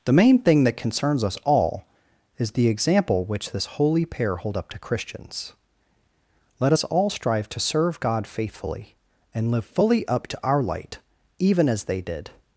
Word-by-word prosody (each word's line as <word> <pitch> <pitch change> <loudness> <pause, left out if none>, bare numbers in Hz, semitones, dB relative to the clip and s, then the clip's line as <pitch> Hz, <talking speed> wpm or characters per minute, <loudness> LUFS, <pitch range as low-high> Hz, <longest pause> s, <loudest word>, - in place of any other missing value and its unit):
The 125 - +3
main 245 - +8
thing 155 - +6
that 120 -2 +2
concerns 125 +3 -1
us 100 -3 -2
all, - - +2 0.5
is 115 -3 -3
the 120 +1 +2
example 115 - +2
which 105 +2 -6
this 100 -2 -5
holy 155 +3 +3
pair 115 - -3
hold 100 +3 -6
up - - -8
to - - -11
Christians. - - -7 1.1
Let 135 +4 +3
us 160 -1 +4
all 190 +5 +1
strive 110 - -2
to - - -8
serve 160 +1 +1
God 110 -2 -2
faithfully, 110 -3 -8 0.4
and 115 0 -2
live 115 -4 -1
fully 215 - +2
up 125 0 -2
to - - -8
our 140 +2 +2
light, - - -6 0.4
even 185 -5 +4
as 110 -4 -1
they 95 0 -3
did. - - -9
125 Hz, 175 wpm, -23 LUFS, 110-165 Hz, 1.1 s, main